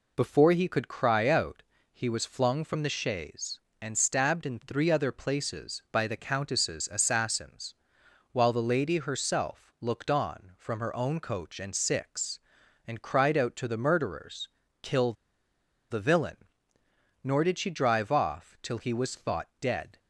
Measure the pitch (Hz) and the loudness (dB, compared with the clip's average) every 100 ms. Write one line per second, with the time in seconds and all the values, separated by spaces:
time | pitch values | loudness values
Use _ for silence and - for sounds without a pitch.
0 | _ - 120 - 156 175 175 147 123 - | _ -2 2 6 6 6 2 -2 -4 0
1 | 123 110 117 151 80 - _ _ _ _ | 2 4 4 2 0 -8 _ _ _ _
2 | 123 113 - - 123 139 160 156 147 - | -4 -4 -6 0 2 2 -4 -4 -2 -2
3 | 131 95 76 - - - _ _ 110 110 | -4 -4 -8 -12 -12 -12 _ _ -6 -2
4 | - 135 135 170 147 117 - 139 165 156 | 0 2 2 0 -4 -8 -4 0 2 2
5 | 135 - - 143 - 78 64 - _ 113 | 2 -2 -4 -2 -4 -8 -10 -12 _ 0
6 | 110 110 - 135 143 123 - 80 - 104 | 0 -4 -4 -4 0 0 0 -4 -4 0
7 | - 117 113 - 73 - - _ _ _ | 2 2 0 -4 -6 -14 -16 _ _ _
8 | - _ _ 127 120 120 117 123 143 170 | -20 _ _ 4 4 4 2 2 2 -2
9 | 147 131 - 160 90 - _ _ 117 117 | -2 -4 -2 0 -2 -6 _ _ -4 -2
10 | - 143 98 - 95 92 - 110 113 - | 0 0 0 -6 -18 -14 -6 -4 -2 -2
11 | 127 160 - 101 80 - 98 - - 131 | -2 -2 -2 -6 -4 -10 -6 -4 0 0
12 | - - - - _ _ _ _ - 113 | -2 -8 -6 -8 _ _ _ _ -12 -12
13 | - 139 139 151 120 - 123 113 135 175 | 0 4 4 4 0 -2 -4 0 2 2
14 | 120 76 - - - _ _ _ - 135 | 0 -6 -12 -14 -14 _ _ _ -2 0
15 | 123 110 _ _ _ _ _ _ _ 110 | 0 -2 _ _ _ _ _ _ _ -2
16 | 104 170 101 - _ _ _ _ _ _ | 2 2 2 -8 _ _ _ _ _ _
17 | _ _ 131 139 170 175 196 156 127 113 | _ _ 0 2 2 0 -6 0 2 2
18 | 104 147 87 73 - _ - 117 127 117 | 2 2 2 -4 -14 _ -8 -6 -2 -2
19 | 131 - - 85 - _ 127 95 78 - | -2 -4 -4 -4 -6 _ -4 -2 -6 -18